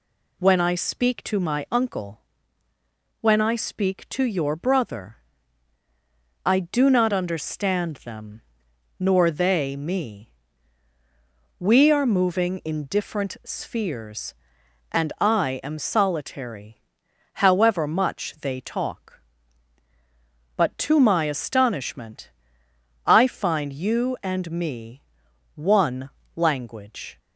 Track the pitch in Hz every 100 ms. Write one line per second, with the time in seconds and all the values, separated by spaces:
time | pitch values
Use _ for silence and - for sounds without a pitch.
0 | _ _ _ _ 185 185 175 175 - -
1 | 247 247 - 208 170 147 - 240 254 -
2 | 101 - _ _ _ _ _ _ _ _
3 | _ _ 220 214 220 233 - - 196 196
4 | - - 254 190 147 156 247 269 240 113
5 | 95 - _ _ _ _ _ _ _ _
6 | _ _ _ _ - 190 175 240 269 254
7 | 226 196 180 160 - - 196 185 170 147
8 | - 110 107 107 _ _ _ _ _ _
9 | 185 185 170 151 180 180 139 139 147 185
10 | 127 101 110 _ _ _ _ _ _ _
11 | _ _ _ _ _ _ 180 247 294 294
12 | 262 190 185 175 180 185 160 156 143 208
13 | - 208 196 - - - - 233 202 120
14 | 107 104 - _ _ _ _ _ _ 165
15 | 156 - 208 220 139 131 139 156 - 226
16 | 196 165 - - 123 107 104 - _ _
17 | _ _ _ - 196 185 226 185 147 165
18 | 185 - - - 139 131 - 196 139 -
19 | - - _ _ _ _ _ _ _ _
20 | _ _ _ _ _ - 170 - - 311
21 | 240 180 151 147 - 262 254 156 - -
22 | 113 - - _ _ _ _ _ _ _
23 | - 196 247 - 185 156 147 139 190 233
24 | 247 254 185 185 170 170 170 120 113 127
25 | _ _ _ _ _ - 165 214 147 127
26 | 135 _ _ - 165 139 120 110 104 -
27 | - - _